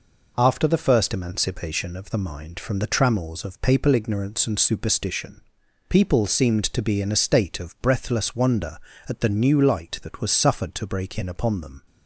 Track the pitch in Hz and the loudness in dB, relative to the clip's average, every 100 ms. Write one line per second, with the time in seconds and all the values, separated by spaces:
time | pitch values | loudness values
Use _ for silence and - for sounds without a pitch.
0 | _ _ _ - 123 - 151 160 - 120 | _ _ _ 2 2 4 0 2 4 4
1 | - 101 87 92 - - 82 - 90 90 | 2 -4 -4 -4 -4 -4 -6 -6 -6 -8
2 | 98 110 92 73 78 90 - 101 104 - | -4 -4 -4 -6 -10 -12 -4 -4 -2 2
3 | 131 107 82 80 98 - - 131 143 127 | 2 2 -4 -8 -10 -2 2 4 4 2
4 | 110 101 98 110 - 104 - 104 113 - | 0 -4 -2 -4 -2 0 0 0 0 -2
5 | 95 - 71 - _ _ _ _ _ 185 | -4 -6 -10 -18 _ _ _ _ _ 2
6 | 202 131 104 - 127 110 - - 110 101 | 4 4 2 2 4 4 2 -2 0 0
7 | 98 107 - 139 92 - 87 - 123 123 | 0 -2 4 2 2 -6 -12 -2 0 0
8 | - 117 - 113 127 117 78 80 - - | 0 -2 -2 0 2 2 -2 -10 -18 -18
9 | - 120 110 101 127 147 139 95 85 - | -10 -2 0 2 4 4 4 2 -4 -12
10 | - - 107 - 143 - 82 - 101 95 | -12 -6 -2 2 2 0 -6 -6 -6 -6
11 | 92 - 90 85 117 98 71 67 _ _ | -4 -6 -6 -2 -2 -2 -6 -16 _ _